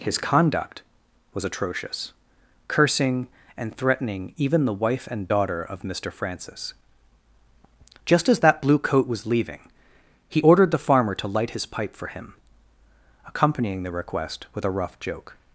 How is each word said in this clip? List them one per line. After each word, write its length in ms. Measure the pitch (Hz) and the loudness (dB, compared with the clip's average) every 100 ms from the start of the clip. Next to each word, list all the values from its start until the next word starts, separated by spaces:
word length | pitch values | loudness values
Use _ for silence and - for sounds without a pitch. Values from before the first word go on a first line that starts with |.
His 160 | - - | -4 -4
conduct 640 | - 143 170 85 80 - _ _ _ _ _ | 2 4 4 0 -6 -16 _ _ _ _ _
was 140 | 98 | -8
atrocious, 680 | 92 - 92 - - - - _ _ _ _ _ - | -6 -4 -6 -6 -10 -12 -12 _ _ _ _ _ -4
cursing 600 | - 147 - 135 127 127 _ - | 2 2 2 0 -2 -6 _ -20
and 220 | - 113 - | -10 -10 -4
threatening 560 | 131 131 120 98 92 | -2 0 -4 -6 -10
even 300 | - 135 160 | -4 0 2
the 80 | 127 | 2
wife 340 | 101 110 131 - | 0 -2 -2 -6
and 180 | 110 92 | -8 0
daughter 340 | 104 95 85 | 0 0 -4
of 220 | 82 95 | -6 -8
Mister 300 | 98 90 92 | -8 -6 -8
Francis. 640 | - 98 90 - - - - _ _ _ _ _ _ _ _ _ _ - - - | -6 -8 -8 -14 -14 -14 -14 _ _ _ _ _ _ _ _ _ _ -20 -14 2
Just 220 | 170 - | 4 4
as 100 | 233 | 6
that 240 | 160 - | 6 4
blue 160 | 139 147 | 2 2
coat 300 | - 135 127 | 4 2 2
was 180 | 110 107 | -4 0
leaving 440 | 120 107 73 - _ _ _ _ _ _ | -2 -2 -8 -18 _ _ _ _ _ _
he 160 | 156 | 4
ordered 300 | 156 175 185 | 6 8 6
the 140 | 151 - | 2 4
farmer 300 | 135 110 95 | 4 4 -2
to 120 | 101 | -2
light 240 | 104 117 | -2 -2
his 140 | 107 - | -6 -8
pipe 300 | - 107 - | -6 -8 -8
for 120 | 87 | -12
him, 260 | 90 - - _ _ _ _ _ _ _ _ - | -12 -16 -20 _ _ _ _ _ _ _ _ -14
accompanying 580 | - 151 151 110 95 | 0 2 2 -2 -2
the 80 | 90 | -4
request 560 | 87 - 87 80 - - | -6 -4 -6 -6 -10 -12
with 120 | - 95 | -4 -2
a 40 | |
rough 300 | 95 90 - | -2 -4 -6
joke. 380 | - 80 - - _ | -10 -10 -14 -20 _